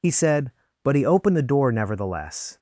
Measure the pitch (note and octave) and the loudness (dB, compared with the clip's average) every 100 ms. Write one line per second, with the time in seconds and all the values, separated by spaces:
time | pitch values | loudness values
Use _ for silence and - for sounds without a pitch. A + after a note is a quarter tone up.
0 | F3 - D#3+ D3 C3+ _ _ _ C3+ C#3+ | 0 0 0 0 -4 _ _ _ 0 2
1 | C3+ F#3+ G#3 E3+ C3 C#3+ C3+ A2 G#2 G#2 | 2 2 2 2 2 2 2 0 -2 -4
2 | G2 E2+ D2+ - - - | -4 -6 -8 -12 -14 -14